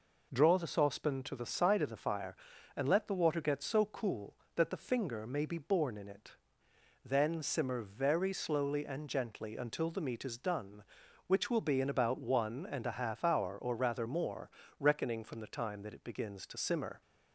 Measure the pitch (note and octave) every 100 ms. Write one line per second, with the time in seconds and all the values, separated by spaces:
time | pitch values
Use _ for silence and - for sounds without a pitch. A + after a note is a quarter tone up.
0 | _ _ _ A#2 D#3 F3+ E3+ - D3 -
1 | D3+ C3+ B2+ B2 A#2+ - F3+ G#3 C#3 A2+
2 | - G2+ F#2+ - - - - - C3+ G3
3 | - F#3+ E3 D#3+ D3+ C#3 - A3 G#3 -
4 | G#3 A#2 G2+ _ _ - D#3+ - - B3
5 | F3 A2 A2+ C#3+ D3 E3 - F#3+ C#3 G#2
6 | G2+ G2+ - - _ _ _ _ _ _
7 | - C#3 D3+ E3 D#3+ - C3+ B2+ G2+ G#2
8 | C3+ E3 F#3+ F#3+ - D3 C#3+ D3 D3 C#3
9 | D3+ C#3 A#2 - A2 A2 A#2+ - E3 E3
10 | C#3+ A#2+ B2+ A#2 F#3 D#3+ G2 G#2 - -
11 | - - - F#3+ - A#3 D#3 C3+ C3+ C3+
12 | A#2 C3 B2 B2+ G#2+ A#2+ F#3 C3+ A#2 A2+
13 | A#2+ G#2+ E3+ C#3+ F#2 G2+ B2 A#2 B2 A#2
14 | A2+ D#3 C#3 G2 - - - _ C#3+ D3
15 | C3 A2+ A2 A#2 G#2+ - A2+ G#2 G#2 -
16 | - A2+ G#2+ G2 - - - E3 A2 -
17 | _ _ _